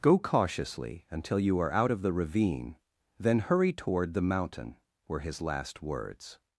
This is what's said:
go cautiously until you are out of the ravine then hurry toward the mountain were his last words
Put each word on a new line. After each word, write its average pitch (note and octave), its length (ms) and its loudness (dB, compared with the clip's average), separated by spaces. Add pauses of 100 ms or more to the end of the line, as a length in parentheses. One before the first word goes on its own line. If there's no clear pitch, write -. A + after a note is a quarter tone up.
go F3 180 8
cautiously E2 880 -2
until D#2+ 300 -2
you F#2+ 200 4
are E2 120 0
out A2+ 200 2
of G#2 120 -2
the F#2+ 100 2
ravine E2 640 0 (420)
then A2+ 220 2
hurry F3+ 320 2
toward F2+ 420 -2
the F#2+ 80 2
mountain F2 560 -2 (280)
were D2+ 140 -4
his D2+ 200 -8
last D2 420 -6
words A#1+ 580 -8 (180)